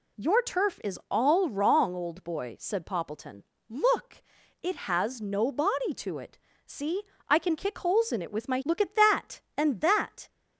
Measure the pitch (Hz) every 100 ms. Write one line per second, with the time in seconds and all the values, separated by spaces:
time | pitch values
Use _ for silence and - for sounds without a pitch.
0 | _ - 226 453 466 359 403 - 208 180
1 | _ 214 262 349 339 196 202 302 208 180
2 | 175 170 - 160 123 104 - 214 - 185
3 | 160 151 147 101 - _ _ 226 453 349
4 | - - _ _ _ _ 359 - - 175
5 | 214 254 208 202 247 254 330 554 494 247
6 | 202 151 123 _ _ _ - - 294 370
7 | - _ - 330 370 320 403 - 349 415
8 | 453 226 175 208 247 262 277 330 403 -
9 | 427 392 - - _ - 311 202 320 403
10 | 226 - - _ _